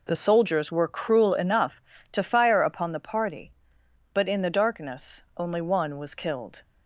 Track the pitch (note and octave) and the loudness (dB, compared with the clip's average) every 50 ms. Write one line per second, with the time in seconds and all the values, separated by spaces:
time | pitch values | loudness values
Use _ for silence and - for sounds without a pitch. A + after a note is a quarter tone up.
0 | _ - E3+ - - G3+ G#3+ A#3 A3+ - E3 D#3 D3+ - E3+ E3 E3+ D#3 - - | _ -4 -4 0 4 6 6 6 6 4 0 -2 -2 -2 0 -2 -2 -2 -2 -10
1 | - - A3 A3+ A3 G3+ F3+ - F3+ F3+ G#3 A3+ E3 - - - _ _ - - | 0 2 4 4 6 4 2 0 0 0 2 2 0 0 -4 -14 _ _ -20 -20
2 | - _ - G#3 F#3 - - A#3+ A#3+ A#3 A3 F#3+ D#3 D#3 - - F3 E3+ D#3+ D3+ | -20 _ -4 -4 -2 2 2 4 4 4 4 4 2 0 0 -2 -4 -4 -4 -8
3 | - - - A3 A3 G3+ D#3 G#2 - - - _ _ _ _ _ _ _ _ _ | -10 -6 -4 -4 -4 -4 -6 -10 -16 -20 -20 _ _ _ _ _ _ _ _ _
4 | _ _ _ G3+ G3 F#3 G3+ G3+ F#3 F3 F3+ G3 G#3+ A3+ A3+ - D#3 C#3 B2+ C3+ | _ _ _ -2 0 0 -2 -2 -2 0 2 2 0 0 -2 -6 -10 -10 -10 -10
5 | - - - - _ _ _ - F3 F3 E3+ E3+ E3 E3+ F#3+ F#3 D#3+ D3+ C#3+ C#3+ | -10 -12 -12 -14 _ _ _ -8 -6 -4 -4 -4 -2 0 0 0 0 -2 -6 -8
6 | D3 C#3 - - - E3 D3 B2+ A2+ F2+ - - _ _ _ _ _ | -10 -10 -10 -6 -6 -6 -6 -6 -8 -12 -16 -20 _ _ _ _ _